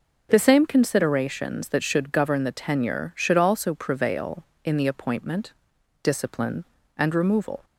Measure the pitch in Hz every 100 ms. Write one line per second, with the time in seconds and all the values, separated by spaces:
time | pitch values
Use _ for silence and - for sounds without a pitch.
0 | _ _ _ 214 - 277 311 269 233 208
1 | 156 143 131 - 135 127 156 143 - 151
2 | 139 156 147 143 131 - - 143 117 67
3 | 117 - - 175 175 220 185 151 - 139
4 | 120 98 - 80 _ _ - 151 135 135
5 | - 120 143 175 - _ _ _ _ _
6 | - 139 - - 117 143 - _ _ -
7 | 156 170 185 214 - - _